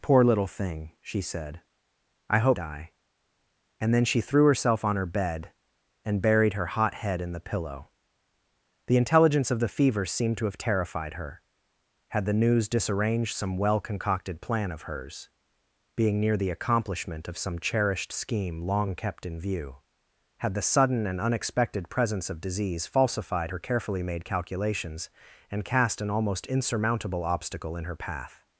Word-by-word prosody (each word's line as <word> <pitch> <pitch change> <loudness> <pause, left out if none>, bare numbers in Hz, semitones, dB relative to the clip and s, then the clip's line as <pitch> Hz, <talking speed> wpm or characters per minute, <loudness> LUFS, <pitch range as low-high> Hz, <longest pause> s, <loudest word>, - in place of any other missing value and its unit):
"Poor 130 -3 +7
little 110 -5 +4
thing," 80 -5 -7
she 105 - -4
said; 80 -2 -7 0.7
"I 105 - +5
hope 130 +2 +5
die." 80 -4 -9 0.9
And 110 +2 +2
then 120 0 +5
she 120 0 +3
threw 145 +6 +5
herself 120 -6 +4
on 105 -1 +2
her 95 -1 -1
bed, 85 -3 -3 0.5
and 105 -3 -1
buried 110 -1 +5
her 90 -4 -2
hot 110 -1 +1
head 95 -4 -3
in 85 -1 -5
the 85 - -7
pillow. 75 -5 -6 1.0
The 125 - +4
intelligence 145 +1 +6
of 120 -3 0
the 120 - +2
fever 110 -5 +2
seemed 115 +5 0
to 110 - -1
have 100 0 -4
terrified 85 -8 -2
her. 80 -4 -10 0.7
Had 105 -2 -1
the 105 - +1
news 115 0 +4
disarranged 110 0 0
some 95 -2 -3
well 105 +1 +3
concocted 95 -3 -3
plan 110 -6 -2
of 80 0 -11
hers? - - -9 0.7
Being 105 -2 +2
near 110 0 +2
the 95 -1 -1
accomplishment 90 -5 -2
of 90 -2 -8
some 85 0 -3
cherished 100 -2 0
scheme 95 -9 -3
long 100 +1 0
kept 90 - -6
in 85 -2 -7
view, 80 -8 -5 0.6
had - - -2
the 105 - -2
sudden 130 -4 +4
and 95 -1 -3
unexpected 115 -4 -1
presence 110 -8 -1
of 80 - -7
disease 90 -2 -3
falsified 105 -10 +1
her 90 -1 -6
carefully 105 -5 -2
made 85 -2 -5
calculations, 90 -2 -3 0.4
and 100 -1 -4
cast 120 0 +2
an 105 - -2
almost 105 -2 -1
insurmountable 110 -7 0
obstacle 85 -1 -4
in 85 - -6
her 85 0 -6
path? - - -9
100 Hz, 165 wpm, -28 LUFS, 90-115 Hz, 1.0 s, Poor